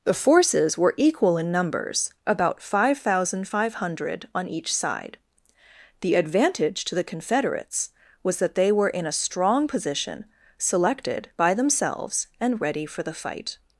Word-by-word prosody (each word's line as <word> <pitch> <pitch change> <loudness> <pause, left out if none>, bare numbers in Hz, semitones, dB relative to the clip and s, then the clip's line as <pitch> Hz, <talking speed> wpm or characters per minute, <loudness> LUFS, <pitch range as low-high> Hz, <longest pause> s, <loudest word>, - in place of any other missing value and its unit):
The - - +3
forces 300 - +5
were 180 - +4
equal 280 - +4
in 165 +1 -3
numbers, 175 -2 -1
about - - +1
five 250 +8 +2
thousand 190 -4 0
five 210 +2 -1
hundred 175 -4 -6
on 185 - -3
each 160 0 -4
side; - - -3 0.8
the 185 - 0
advantage 180 - +1
to - - -3
the 180 - 0
Confederates 235 - -2 0.3
was 185 -1 0
that 175 -3 -1
they 190 +2 +4
were 205 -1 +3
in 180 -2 -4
a 155 - 0
strong 215 +11 +2
position 220 - -4 0.3
selected 190 +8 0
by 170 +2 +4
themselves 280 +5 0
and 240 -2 0
ready 150 +1 -2
for 165 +2 -8
the 160 0 -7
fight. - - -8
185 Hz, 150 wpm, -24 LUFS, 170-245 Hz, 0.8 s, forces